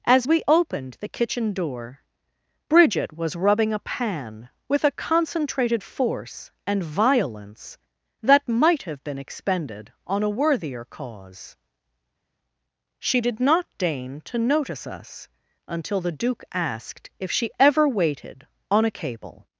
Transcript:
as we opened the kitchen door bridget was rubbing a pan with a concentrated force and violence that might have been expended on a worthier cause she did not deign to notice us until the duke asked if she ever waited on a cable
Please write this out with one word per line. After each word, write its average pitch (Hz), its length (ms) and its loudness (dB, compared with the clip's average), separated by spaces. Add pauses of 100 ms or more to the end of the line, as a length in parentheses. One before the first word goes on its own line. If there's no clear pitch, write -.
as 247 220 6
we 311 220 2
opened 185 540 2
the 214 80 -6
kitchen 226 440 -2
door 135 480 -6 (680)
bridget 208 480 4
was 165 180 -2
rubbing 208 380 2
a 208 60 -2
pan 127 680 -6 (200)
with 285 160 2
a 285 60 4
concentrated 285 920 0
force - 680 -4 (160)
and 202 160 0
violence 151 960 0 (420)
that 277 280 4
might 277 340 2
have 151 200 -8
been 143 140 -6
expended 135 760 -4 (120)
on 202 180 -2
a 208 60 0
worthier 202 560 0
cause 101 720 -12 (1400)
she - 220 -2
did 226 200 -2
not 311 240 4 (140)
deign 139 460 -2
to - 120 -6
notice 240 500 0
us 95 420 -12 (380)
until 170 360 -4
the 175 100 -2
duke 233 400 -2
asked 135 560 -6 (100)
if 185 120 -6
she - 280 -2
ever 294 300 6
waited 165 580 -2 (240)
on 220 140 4
a 220 60 0
cable 113 560 -10 (120)